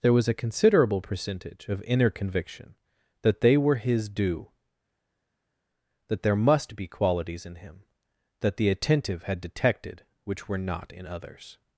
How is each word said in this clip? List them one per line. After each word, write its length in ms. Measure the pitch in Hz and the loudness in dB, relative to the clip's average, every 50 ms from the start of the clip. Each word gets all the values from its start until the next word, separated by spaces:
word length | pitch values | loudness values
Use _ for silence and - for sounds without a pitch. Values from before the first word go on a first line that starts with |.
There 120 | - 123 120 | 4 4 4
was 140 | 120 113 | 4 4
a 60 | 120 113 | 2 -2
considerable 640 | - - 117 - - - 220 208 175 131 104 101 95 | -2 -4 -6 -2 4 4 6 6 6 4 4 0 -4
percentage 680 | - - 98 92 - 104 95 90 - - - _ - - | -2 -6 -8 -6 -6 -8 -8 -8 -10 -12 -14 _ -6 -6
of 140 | 101 98 - | -6 -6 -2
inner 260 | - 123 127 123 113 | 0 2 4 4 2
conviction 680 | - - 101 95 90 90 85 - - - - - - _ _ _ _ _ _ _ _ _ | 2 -2 -6 -2 -2 -2 -2 -4 -14 -18 -20 -20 -20 _ _ _ _ _ _ _ _ _
that 200 | - 110 104 _ | 0 0 2 _
they 140 | - 117 139 | 4 6 6
were 200 | 147 139 147 143 | 6 4 2 0
his 340 | 120 107 123 120 113 110 104 | 0 0 0 0 0 -2 -4
due, 400 | 104 - 101 92 85 - - _ _ _ _ _ _ _ _ _ _ _ _ _ _ _ _ _ _ _ _ _ _ _ _ _ _ _ _ _ _ _ _ | -2 0 0 0 0 -4 -8 _ _ _ _ _ _ _ _ _ _ _ _ _ _ _ _ _ _ _ _ _ _ _ _ _ _ _ _ _ _ _ _
that 160 | _ 110 101 | _ -6 -2
there 140 | - 107 101 | 0 0 2
must 380 | 104 110 135 151 147 - - 107 | 4 4 4 4 2 0 -8 -12
be 120 | 104 98 | -12 -12
qualities 580 | - - - 104 92 90 87 80 85 85 85 - | -12 -4 0 0 0 2 0 -4 -6 -10 -12 -12
in 120 | 87 87 | -16 -16
him 280 | 82 - 78 80 95 _ _ _ _ _ _ _ _ _ _ _ _ | -16 -18 -20 -20 -20 _ _ _ _ _ _ _ _ _ _ _ _
that 160 | - 104 - | -2 -2 0
the 120 | - 110 101 | 2 0 0
attentive 560 | 98 - - - 156 151 - - 92 82 - | 2 0 2 0 0 0 0 -4 -8 -8 -6
had 160 | - 95 87 | -6 -6 -6
detected 640 | - 87 _ - - 123 110 - - 90 - - _ _ _ _ | -8 -12 _ 0 0 0 0 0 -8 -14 -14 -16 _ _ _ _
which 240 | _ 101 98 - - | _ -8 -8 -8 -6
were 120 | - 101 95 | -6 -6 -4
not 340 | 95 92 87 85 87 - | -4 -4 -6 -6 -8 -16
in 120 | - - 90 | -18 -16 -12
others. 540 | 82 87 85 - - - - - - - _ _ _ _ | -12 -12 -12 -12 -14 -18 -20 -20 -20 -20 _ _ _ _